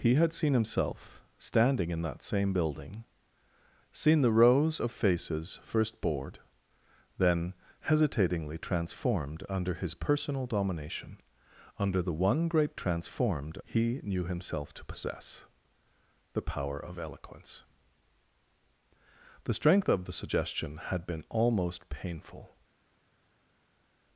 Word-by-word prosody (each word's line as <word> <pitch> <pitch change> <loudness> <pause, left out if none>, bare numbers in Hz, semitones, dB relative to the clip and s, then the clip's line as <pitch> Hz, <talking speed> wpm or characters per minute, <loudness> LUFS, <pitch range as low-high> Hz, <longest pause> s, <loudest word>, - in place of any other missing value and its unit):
He 120 +1 +5
had 165 +2 +4
seen 150 -4 +3
himself 115 -2 0 0.2
standing 115 -7 +2
in 85 -1 -2
that 80 -5 -5
same 100 -1 +1
building, 90 +6 -3 0.9
seen 155 0 +5
the 120 -3 +5
rows 125 +8 +6
of 120 - -1
faces 85 -6 0
first 110 0 -1
bored, 70 -3 -3 0.8
then 90 -1 +3 0.3
hesitatingly 90 - +2
transformed 85 - -2
under 90 -2 -2
his - - -3
personal 145 -3 0
domination, 95 -9 -3 0.6
under 95 -2 +1
the 85 -2 -2
one 100 - +3
great 155 -3 +2
transformed 85 - -2
he 115 +3 0
knew 95 -4 -2
himself 85 -5 -3
to - - -12
possess - - -3 0.9
the - - -1
power 70 0 -4
of 90 +3 -10
eloquence. 80 -2 -9 1.8
The - - -1
strength 185 +7 +5
of 90 - +3
the - - -8
suggestion 75 - -1
had 90 +2 -4
been 80 -3 -5
almost 110 -7 +1
painful. 85 -3 -10
95 Hz, 115 wpm, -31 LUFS, 85-120 Hz, 1.8 s, rows